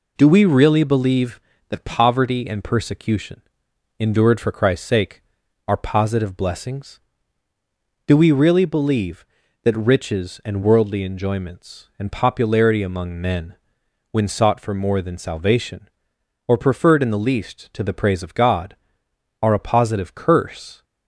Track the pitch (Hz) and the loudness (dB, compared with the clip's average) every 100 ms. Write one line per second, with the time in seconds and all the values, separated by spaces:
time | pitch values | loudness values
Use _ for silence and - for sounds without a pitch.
0 | _ - 147 190 202 131 151 156 147 139 | _ 4 6 6 6 6 4 4 2 0
1 | 127 131 123 - _ _ _ 101 - - | 2 0 -2 -8 _ _ _ -10 -6 2
2 | 120 123 127 127 107 104 - 117 - 101 | 2 2 -2 -4 -6 -8 -2 -4 -4 -8
3 | - 107 - - _ _ _ _ _ _ | -4 -4 -4 -18 _ _ _ _ _ _
4 | 110 107 113 113 - - 101 87 - 117 | -2 2 4 2 -2 0 0 0 -2 -2
5 | 98 - _ _ _ _ - 101 - 107 | -2 -10 _ _ _ _ -6 -4 -2 -2
6 | 107 117 104 92 92 87 127 139 - - | 0 -2 -4 -4 -6 -6 -10 -12 -14 -20
7 | _ _ _ _ _ _ _ _ _ _ | _ _ _ _ _ _ _ _ _ _
8 | - 147 165 139 160 175 180 160 143 131 | 2 4 4 4 4 2 0 -2 0 -2
9 | 90 80 _ _ _ _ 117 110 110 131 | -4 -10 _ _ _ _ -2 0 2 0
10 | - 101 90 - 110 101 101 113 104 101 | 0 -6 -6 -12 -8 -2 4 4 2 -4
11 | 95 95 98 98 87 90 - - _ _ | -6 -6 -6 -6 -8 -16 -20 -20 _ _
12 | 101 - 127 - 113 110 113 110 95 92 | -10 -2 -2 0 0 2 2 0 -4 -6
13 | 87 87 92 90 85 - _ _ _ _ | -8 -6 -4 -4 -6 -18 _ _ _ _
14 | _ 110 101 - 110 - - 98 98 98 | _ -4 -2 0 0 0 -6 -4 -2 -2
15 | 90 90 - 80 92 117 - - _ _ | -4 -10 -8 -4 0 0 -2 -16 _ _
16 | _ _ _ _ - 120 143 123 170 156 | _ _ _ _ -2 0 2 2 2 2
17 | 123 104 110 127 - - - - 101 95 | 2 -2 -2 -4 -6 -18 -18 -8 -6 -2
18 | 107 92 90 - 123 95 82 _ _ _ | -2 -2 -6 0 0 0 -6 _ _ _
19 | _ _ _ _ 110 104 - 120 117 107 | _ _ _ _ 0 0 0 0 0 -4
20 | 90 - - 165 - - - - _ _ | -8 -4 2 2 0 -14 -20 -20 _ _